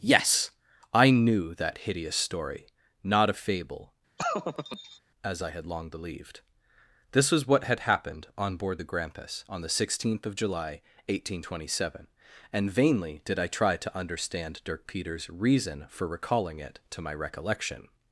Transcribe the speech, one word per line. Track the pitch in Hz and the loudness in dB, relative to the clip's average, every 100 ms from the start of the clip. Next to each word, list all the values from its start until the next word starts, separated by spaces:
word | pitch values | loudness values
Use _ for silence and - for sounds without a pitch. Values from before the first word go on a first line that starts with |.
Yes! | 110 123 - - - _ _ _ - | 6 4 6 0 0 _ _ _ 2
I | 113 135 | 8 8
knew | 127 117 107 82 | 8 6 4 0
that | 85 82 - | -4 -4 -4
hideous | - 87 78 | -6 -4 -2
story, | - - 87 73 71 - _ _ _ | -2 -2 -4 -4 -8 -12 _ _ _
not | 95 104 104 | 2 6 6
a | |
fable, | - - 95 80 - - _ _ _ - - 170 151 147 - - - _ _ | 2 -2 -2 -4 -10 -12 _ _ _ -2 -2 -4 -8 -10 -14 -16 -20 _ _
as | 101 87 | -6 -4
I | 85 | -6
had | 82 | -6
long | 80 82 82 | -8 -8 -8
believed. | 80 85 76 - - _ _ _ _ _ _ _ | -10 -10 -10 -14 -20 _ _ _ _ _ _ _
This | 131 139 | 4 6
was | 160 131 | 4 6
what | 139 | 4
had | - 120 | 4 0
happened | - 98 - 80 - - | 4 2 2 -12 -14 -4
on | 98 87 | -4 -2
board | 95 90 | -4 -4
the | |
Grampus, | 80 87 80 - - - - | -4 -4 -4 -10 -12 -12 -10
on | 92 | -8
the | 82 | -4
sixteenth | - 107 - 113 110 107 | -2 -2 0 0 -2 -4
of | |
July, | 101 107 87 78 73 _ _ - | -4 -2 -2 -6 -10 _ _ -4
eighteen | 98 - 92 | -4 -4 -8
twenty | 80 85 78 | -6 -8 -6
seven, | - 85 - - _ - - - | -2 -4 -4 -20 _ -20 -20 -6
and | 104 101 | -2 2
vainly | 92 147 123 82 76 | 4 4 4 -2 -8
did | - - | -4 -2
I | 87 | -2
try | - 104 | 2 2
to | 85 - 92 | 2 -4 -6
understand | 87 85 - 90 80 80 | -6 -6 -6 -6 -6 -8
Dirk | - 80 - | -8 -8 -6
Peters' | 95 82 82 - | -8 -6 -8 -10
reason | 85 117 135 98 71 71 | 0 4 4 2 -8 -14
for | - 87 | -6 -4
recalling | 85 - 120 90 73 | -4 0 0 0 -8
it | 71 - _ | -12 -16 _
to | - | -8
my | 78 | -6
recollection. | 76 76 - 90 107 - 62 - _ _ | -6 -6 -6 -4 -2 -4 -8 -16 _ _